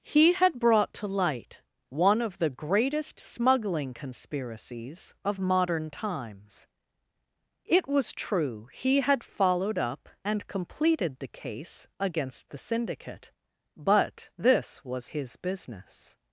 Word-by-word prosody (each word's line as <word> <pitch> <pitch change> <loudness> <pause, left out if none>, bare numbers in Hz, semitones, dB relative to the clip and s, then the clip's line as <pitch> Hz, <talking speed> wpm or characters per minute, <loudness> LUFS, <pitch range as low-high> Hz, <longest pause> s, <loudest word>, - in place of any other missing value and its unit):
He 315 +4 +7
had 365 -7 +4
brought 230 -3 +5
to 205 - -3
light 180 - -2 0.3
one 195 - +4
of 220 -6 -3
the 160 - +2
greatest 215 - 0
smuggling 210 - +1
conspiracies 125 +1 -7
of 200 -1 -1
modern 180 -4 +1
times. 120 - -7 1.0
It 360 -4 +4
was 280 -3 +2
true 130 - -2
he 265 +2 +3
had 275 -2 +3
followed 190 +2 +1
up 120 +2 -3 0.2
and 210 0 -1
completed 195 - 0
the - - -7
case - - -7
against 160 -10 -3
the 140 - -9
syndicate, 230 - -4 0.5
but - - +2
this 255 - +3
was 125 -1 -5
his 140 -5 -6
business. 150 - -7
185 Hz, 120 wpm, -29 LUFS, -, 1.0 s, He